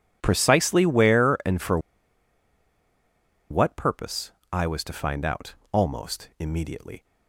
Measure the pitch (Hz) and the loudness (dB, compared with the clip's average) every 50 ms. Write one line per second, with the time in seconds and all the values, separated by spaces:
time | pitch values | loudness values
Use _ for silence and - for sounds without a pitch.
0 | _ _ _ _ - - 95 - - - 131 165 - - - 175 185 175 135 117 | _ _ _ _ 0 0 0 2 4 4 4 4 2 2 2 2 2 4 4 6
1 | 110 110 110 117 123 135 139 - - - 92 87 - - 95 82 - _ _ _ | 6 6 6 6 4 2 0 -2 0 -2 -2 -2 0 0 -2 -2 -2 _ _ _
2 | _ _ _ _ _ _ _ _ _ _ _ _ _ _ _ _ _ _ _ _ | _ _ _ _ _ _ _ _ _ _ _ _ _ _ _ _ _ _ _ _
3 | _ _ _ _ _ _ _ _ _ _ 73 82 135 - _ - - 139 - - | _ _ _ _ _ _ _ _ _ _ 0 0 0 0 _ -4 -4 -4 -4 -4
4 | - - - - - - _ _ _ _ - 90 87 82 80 76 - - 76 - | -10 -10 -10 -10 -12 -12 _ _ _ _ -4 -2 -2 -2 -2 -4 -8 -10 -10 -6
5 | - 76 71 71 73 78 64 - - - - _ _ _ - 107 98 76 64 58 | -4 -4 -4 -2 -2 -4 -4 -6 -10 -18 -20 _ _ _ 0 0 0 0 -2 -8
6 | 52 - - - - - _ _ 82 78 80 82 80 - 65 - 50 50 50 - | -10 -10 -12 -12 -12 -20 _ _ -6 -4 -4 -4 -4 -6 -10 -12 -12 -16 -16 -16
7 | _ _ _ _ _ | _ _ _ _ _